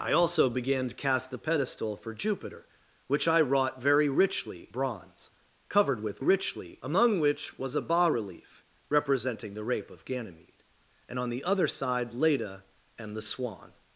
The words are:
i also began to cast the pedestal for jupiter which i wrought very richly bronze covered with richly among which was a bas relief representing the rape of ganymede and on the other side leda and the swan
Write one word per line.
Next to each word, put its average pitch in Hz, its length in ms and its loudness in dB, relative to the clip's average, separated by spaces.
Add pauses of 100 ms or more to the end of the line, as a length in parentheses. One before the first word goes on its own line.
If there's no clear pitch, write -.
i 117 100 0
also 160 360 4
began 127 380 -2
to 117 80 -8
cast 131 340 0
the 127 80 -8
pedestal 113 580 -2
for 113 200 -10
jupiter 107 500 -4 (400)
which 143 220 2
i 165 120 4
wrought 131 400 2
very 147 300 4
richly 131 640 0
bronze 113 640 -6 (400)
covered 139 320 2
with 104 200 -4
richly 131 640 0
among 190 360 2
which 147 380 0
was 131 180 -4
a 143 60 2
bas 165 300 2
relief 104 560 -4 (240)
representing 123 680 0
the 107 80 -6
rape 113 260 -2
of 90 160 -18
ganymede 110 600 -8 (440)
and 120 80 -6
on 123 140 -2
the 131 140 -4
other 180 240 2
side 123 440 -2
leda 117 520 0 (340)
and 107 180 -6
the 110 60 -2
swan 98 500 -4 (240)